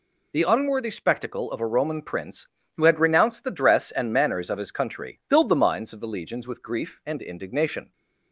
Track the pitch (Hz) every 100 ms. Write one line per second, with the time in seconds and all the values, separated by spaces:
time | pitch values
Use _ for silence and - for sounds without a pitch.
0 | _ _ _ 147 165 233 285 269 226 -
1 | - 151 - - 117 110 113 120 151 156
2 | 147 - 78 - - _ _ - 160 151
3 | 160 160 226 - 262 185 131 110 - 139
4 | 120 120 143 92 90 101 101 - 123 -
5 | 65 - _ 294 247 156 101 85 110 107
6 | 113 101 80 120 117 120 - 113 170 -
7 | - 156 - 87 95 131 160 - - _
8 | _ _ _